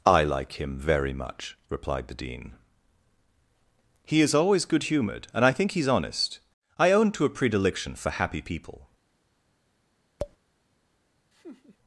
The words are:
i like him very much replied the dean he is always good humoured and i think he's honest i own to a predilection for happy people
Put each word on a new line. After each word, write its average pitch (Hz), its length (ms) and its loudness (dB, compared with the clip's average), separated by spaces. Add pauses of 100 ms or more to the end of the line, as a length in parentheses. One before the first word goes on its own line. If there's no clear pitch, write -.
i 87 180 8
like 67 300 -2
him 69 240 -8
very 69 360 0
much - 440 -12 (120)
replied 65 380 -6
the - 60 -16
dean 62 400 -12 (1500)
he 156 160 2
is 143 140 4
always 175 300 2
good 156 180 0
humoured 110 500 -2
and 117 120 2
i 131 60 6
think 196 200 -2
he's 156 160 -2
honest 92 520 -2 (400)
i 175 120 4
own 208 220 4
to 156 120 0
a 131 40 2
predilection 98 680 0
for - 140 -6
happy 82 320 -4
people - 480 -12 (3000)